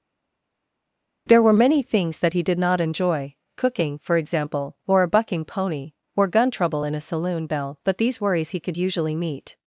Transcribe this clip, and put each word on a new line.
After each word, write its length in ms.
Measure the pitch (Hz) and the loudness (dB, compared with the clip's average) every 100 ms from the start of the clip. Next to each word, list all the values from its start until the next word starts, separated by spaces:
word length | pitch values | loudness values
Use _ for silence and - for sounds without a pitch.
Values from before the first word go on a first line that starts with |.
| _ _ _ _ _ _ _ _ _ _ _ _ - | _ _ _ _ _ _ _ _ _ _ _ _ 4
There 140 | 233 | 6
were 100 | 220 | 6
many 300 | 214 254 302 | 6 4 2
things 380 | - 202 165 156 | 2 0 0 0
that 120 | 170 | 0
he 100 | 175 | 0
did 160 | 170 175 | 0 0
not 220 | 180 180 | 0 0
enjoy, 560 | 165 160 180 156 139 _ _ - | 0 0 -2 -2 -6 _ _ -4
cooking, 400 | 254 247 156 147 | -2 0 -4 -4
for 180 | - 170 | -2 -2
example, 640 | 151 160 147 143 143 _ - | 0 -4 -2 -4 -6 _ 0
or 180 | 190 | 2
a 60 | 180 | 4
bucking 340 | 208 226 170 | 2 0 -6
pony, 480 | 156 - 190 147 139 _ _ - | -4 -4 -4 -4 -8 _ _ -2
or 100 | 196 | 2
gun 240 | 214 254 | 2 2
trouble 360 | - 170 151 | 0 -2 -2
in 100 | 147 | -2
a 60 | 151 | -4
saloon; 480 | - 160 180 170 160 | -4 -4 -2 -4 -4
bell 320 | 147 139 143 | -4 -4 -4
but 140 | - 185 | -4 0
these 220 | 233 - | -2 0
worries 300 | 202 175 160 | -2 0 -2
he 100 | 170 | -6
could 180 | - 165 | -6 -4
usually 380 | 185 180 156 156 | -2 -2 -2 -2
meet. 400 | 170 160 - - _ | -4 -6 -12 -20 _